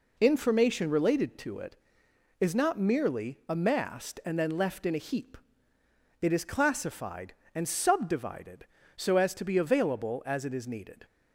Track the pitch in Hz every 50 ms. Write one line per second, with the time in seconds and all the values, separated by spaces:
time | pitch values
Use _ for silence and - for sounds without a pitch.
0 | _ _ _ _ 208 262 302 269 - 247 226 226 233 247 - - 180 156 147 151
1 | 151 208 294 277 185 120 - - - 127 101 98 92 95 - _ _ _ _ _
2 | _ _ _ _ _ _ _ _ 190 175 165 240 285 330 - 202 190 196 233 294
3 | 302 190 127 113 107 120 139 _ _ - 165 165 170 214 294 262 131 - - 135
4 | - - - - - 180 165 165 160 160 160 170 190 185 - - - 180 160 151
5 | - - - 226 - - - - _ _ _ _ _ _ _ _ _ _ _ _
6 | _ _ _ _ - 170 165 165 - - - 254 285 302 262 - - 160 - -
7 | 123 95 85 90 92 95 - _ _ - _ 160 170 - - - - 359 381 381
8 | 240 165 170 131 123 104 - - - - 90 - - _ _ _ _ - _ -
9 | - 196 185 185 185 185 - - 190 190 190 185 170 151 247 285 233 156 127 110
10 | 113 110 117 135 - 135 139 139 131 139 127 131 113 123 120 107 92 - - -
11 | - _ _ _ _ _